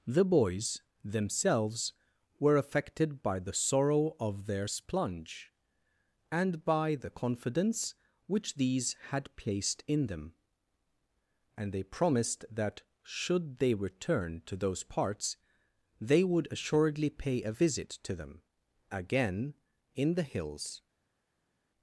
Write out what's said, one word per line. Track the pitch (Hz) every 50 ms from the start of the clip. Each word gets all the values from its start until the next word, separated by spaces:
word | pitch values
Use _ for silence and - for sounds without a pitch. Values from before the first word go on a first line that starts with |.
| _
The | - 123 165 196
boys, | 185 185 151 113 92 90 95 117 - - - _ _ _ _ -
themselves, | 107 101 110 104 101 - - - 190 156 113 107 110 113 117 - - - _ _ _ _ _ _ _ _ _
were | 139 147 147
affected | 143 131 - - 147 - - _ - 160 156 143 135
by | - 110 95 95
the | 90 95 -
sorrow | - - - 135 135 139 143 147 151 151 156 - -
of | 117 107 101 101 98
their | 104 101 98 101
splunge, | 104 - - _ - - 190 175 110 87 82 80 - - - - - _ _ _ _ _ _ _ _ _ _ _ _ _ _ _ _
and | 160 170 190 190 170 156 -
by | 170 160 156 156 156 151
the | 139 - -
confidence | _ - - 123 123 - - 127 120 165 190 220 220 - - - - _ _ _ _ _ _
which | - 185 226 - - -
these | 143 131 127 131 131 120 - - - - -
had | - 139 139 - _
placed | - - 107 101 101 101 - - - -
in | - 151 151 139
them; | 107 90 78 76 82 _ _ _ _ _ _ _ _ _ _ _ _ _ _ _ _ _ _ _ _ _ _ _ _ _
and | - 104 101 95
they | 95
promised | 95 _ - - 175 180 143 117 117 - - _ - -
that, | 110 110 107 104 - - _ _ _ _
should | _ - - - - - 175 180 170 147 127
they | - 135 127 117
return | 98 101 92 - _ - - 170 117 90 82 82 82 _
to | - 101
those | 95 101 98 92 - -
parts, | _ - - 120 101 107 - - - - _ _ _ _ _ _ _ _ _ _ _ _ _
they | 110 113 139 170 190
would | 185 170 170 147 -
assuredly | - - - - 151 151 156 156 147 151 151 143
pay | - - - 135 127 120
a | 95 110
visit | 110 - 170 165 123 98 82
to | - - - - - 123
them, | 82 76 69 76 85 _ _ _ _ _ _ _ _ _ _
again, | 101 95 90 - 120 131 127 101 90 101 123 147 - _ _ _ _ _ _ _ _
in | 127 139 156 175
the | 180 165
hills. | 131 - 95 80 76 73 73 - - - - _ _ _ _ _ _ _ _ _ _ _ _ _ _ _ _ _ _ _ _